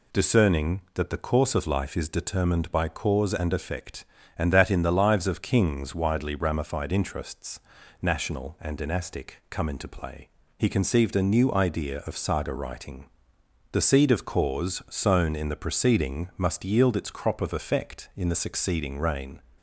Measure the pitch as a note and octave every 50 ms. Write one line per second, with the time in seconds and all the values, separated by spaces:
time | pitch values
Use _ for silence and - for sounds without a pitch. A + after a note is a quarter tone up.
0 | _ _ - G2+ F#2 - - A2+ G#2+ G2+ F2+ D#2 D2+ D#2+ F2+ G2 - _ _ -
1 | F2 - - F2 - - B2 B2+ C3+ - - F#2 - D#2 C#2+ C#2 D2+ D2+ - F2+
2 | D#2 D2+ - E2+ - - - F#2+ F2+ F2 F2 E2 D#2+ - - D#2+ - F#2 - -
3 | - G#2+ G2+ G#2 G#2 F#2+ G#2 - - E2+ F#2 E2+ - - D2 - _ - - -
4 | - _ _ - - - _ - E2+ F2 E2+ F#2+ F#2+ - G2+ F2+ E2+ E2+ F2 F#2+
5 | G2+ G#2+ A2 G2+ E2+ F#2+ E2+ - - - C3 B2 G2 D#2+ C#2+ C#2 C#2 C2+ - E2
6 | D#2+ D#2 D#2+ D2+ D2 D2+ D2 C#2 D#2+ D#2 D2+ D2+ D2+ - - D2+ D2 D2 F2+ G2+
7 | F#2 - - D2 C2+ - - _ - - - - _ _ - - - - - _
8 | - F2+ E2 D2+ - - D2+ C2+ C2+ C#2 D#2 _ - D#2+ D2+ - D2+ D2 E2 F2+
9 | F2 - - C#2 C2 - - _ _ _ - - E2+ D#2 C#2+ C#2 - - - -
10 | - C2+ C2+ C2+ C#2 _ _ _ _ _ _ _ A2+ G2+ - F#2+ F#2 - - A#2+
11 | A#2 G2+ - G2 F#2+ G2 G#2 A#2 B2+ C3+ - F#2+ G2 F2+ D#2 F2 D2 C#2 C#2 C#2
12 | - - C#2+ - - - F2 D2+ D2 D2 C2+ C2+ C#2 C2 B1+ C2 - - C2+ C2
13 | C2+ _ _ _ _ _ _ _ _ _ _ _ _ _ - G2 - - C#3 C#3
14 | D3 C3 A#2+ - - - - G2 D#2 C#2 C2+ C#2+ F2 F#2+ F#2 - - - - -
15 | - G#2 F#2+ F2+ E2+ D#2+ D#2 D2+ D2+ D2+ D2 - - E2 - - - B2+ A#2+ F#2+
16 | D2 C2 C2+ D2+ F2 F2 - - F#2 E2+ - - - F#2+ G#2 A2+ C3 B2+ G#2 G2
17 | - - - - - A2+ - - F#2 E2 - - - - - C#3 - - - -
18 | - - _ - F2+ F2 E2+ - - F2 - - - G2 F2 D#2+ D2 C2+ C#2 C#2+
19 | D#2 E2 D2 C#2 C2+ C2+ D2 D#2+ _ - - _